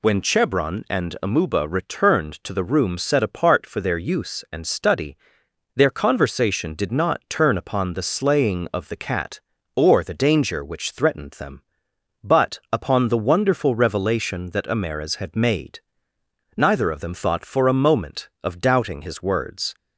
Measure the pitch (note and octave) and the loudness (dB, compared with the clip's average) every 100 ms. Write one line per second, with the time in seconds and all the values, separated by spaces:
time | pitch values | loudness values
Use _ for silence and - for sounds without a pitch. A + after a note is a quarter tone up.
0 | G#2+ G2+ - A3 A#3 F#2 D#2 G2 - F#2+ | 2 2 2 2 2 0 -2 -4 -4 -4
1 | F2 - G2 B2+ F3 F#2 D2+ F#2 - - | -4 -4 0 0 2 0 0 -4 -6 0
2 | G3+ B2+ D#2 - - F#2 F2+ D3 G#2 F2 | 2 2 -2 -10 -6 -4 0 2 2 -2
3 | - C#3+ A2 - E3+ C3+ - A2 F#2 E2+ | 0 0 0 0 2 2 0 -4 -2 -2
4 | G2+ F3+ F#2+ - - E2 E2 - G#3 G3 | -2 -4 -6 -12 -12 -10 -8 -2 0 0
5 | D2+ - _ _ _ _ _ - C#3 - | -4 -12 _ _ _ _ _ 4 4 4
6 | G#3+ B3+ C3+ - A2+ - D#2+ D#2 F#2 B2 | 0 4 2 2 0 0 -6 -4 -2 0
7 | E3+ - _ - D#3 F#2+ - G#2 F#2 F2 | 0 -2 _ 0 2 2 -2 -2 -2 -4
8 | - - C3+ D3 A#2+ F2+ F2 F2+ - F2 | -6 -2 2 2 2 0 -4 -6 -6 -10
9 | - A2+ - - _ _ _ - E3 A#2 | -4 -4 -4 -14 _ _ _ 2 6 6
10 | E2+ E2 C#3 D#3 B2 D#2+ C#2+ E2 - - | 2 0 2 2 2 -4 -6 -8 -10 0
11 | D3 - C#2+ - C#2 C#2 _ _ _ _ | -2 -2 -14 -12 -14 -14 _ _ _ _
12 | _ _ G2 D#3+ A#2 - _ A#2 - B2+ | _ _ 2 2 2 -4 _ -6 0 2
13 | A#2+ A#2 G#2+ F3 G3 F3 D3 A2+ A#2 G2+ | 2 0 2 2 2 0 0 2 2 2
14 | G2 A#2 - F#2 F2+ G2+ - A2 F2 D2+ | 0 -2 -2 -6 -4 -4 -2 -2 -2 -4
15 | D2+ - F#2 A2 A#2+ F#2 C2 - _ _ | -6 -6 -4 0 0 0 -6 -18 _ _
16 | _ _ _ _ _ - D#3 G3 F#2+ D2 | _ _ _ _ _ 0 2 2 0 -2
17 | E2+ F2+ G2 E2+ - C3+ C3 C3 D3 C#3 | -6 -2 -2 -2 -2 2 2 4 4 2
18 | D2+ - - _ F2 F2 B2+ B2+ G#2+ D2 | 0 -12 -16 _ -6 -2 2 2 0 -8
19 | D#2+ D#2 F#2 F2+ B1+ - - - _ | -10 -6 -2 -2 -2 -8 -10 -10 _